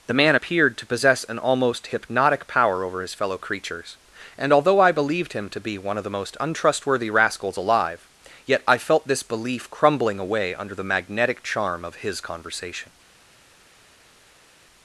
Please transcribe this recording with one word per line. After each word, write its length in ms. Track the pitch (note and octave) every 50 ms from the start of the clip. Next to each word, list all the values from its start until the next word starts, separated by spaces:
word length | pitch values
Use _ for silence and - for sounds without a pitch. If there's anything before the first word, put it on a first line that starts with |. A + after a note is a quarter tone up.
| _
The 60 | - B2
man 200 | C3+ C#3+ D#3
appeared 440 | D3 B2 - - F3 E3+ D#3 C3 A2+
to 100 | - -
possess 380 | - B2 A2+ C3 C3+ C3 - -
an 140 | - A2+ A2+
almost 480 | - B2 C3 B2+ B2+ A#2+ A#2 - -
hypnotic 600 | - - A2 - - A#2 B2 C3+ D3 C#3+ C3+ -
power 360 | - - C3 A#2+ G#2+ F#2 F2+ F#2+
over 160 | F2+ F#2 F#2
his 140 | F#2 F2 -
fellow 220 | - G#2 G2 F#2+
creatures, 600 | F2+ - - G#2 F#2+ - - F2+ E2+ E2+ - - _ _ _ - - - - -
and 160 | - C3 C#3+ D3
although 260 | C#3+ D3 F#3 G3 G3
I 140 | F#3+ F3+ E3+
believed 400 | D#3 C#3+ C#3 D#3+ F3+ E3 -
him 160 | - A2+ G#2 F#2
to 100 | - G2+
be 160 | G2+ A2+ G#2
one 200 | F#2+ F#2 G2 G#2
of 80 | G#2+ G2
the 60 | G#2
most 260 | G2+ G2+ G2 - - -
untrustworthy 720 | C3+ D#3 D#3+ - - D#3 C#3+ - - C#3 C3+ B2 A#2 A2
rascals 460 | G#2+ A2 A2 G#2+ - - - G2 -
alive, 520 | G2 F2+ G2+ A2+ A2+ F2+ E2 E2+ - - _ _ _ _ - - - _
yet 180 | - C3 - -
I 100 | - B2+
felt 320 | A#2+ - - D#3 D3+ - C3
this 140 | C3+ - -
belief 460 | _ A#2 A2 A2+ B2 B2+ A2+ - -
crumbling 500 | - - D3+ D3+ D3+ C3 A#2+ A2 G2+ G2
away 360 | F#2+ F#2 A2 A2 G2 F2+ F2
under 200 | - G#2 G2 G2
the 140 | F#2+ F#2+ F#2+
magnetic 540 | F#2+ F#2+ F2 F#2 G2+ A2 A#2+ B2 A#2+ -
charm 400 | - - - A#2 G#2 F#2 F2 E2+
of 140 | F2 E2+ -
his 240 | - - G#2+ F2+ -
conversation. 720 | - - F2 E2+ E2 E2+ - - - F2+ E2+ - - - _ _ _ _ _ _ _ _ _ _ _ _ _ _ _ _ _ _ _ _ _ _ _ _ _ _ _ _ _ _ _ _ _ _ _ _ _ _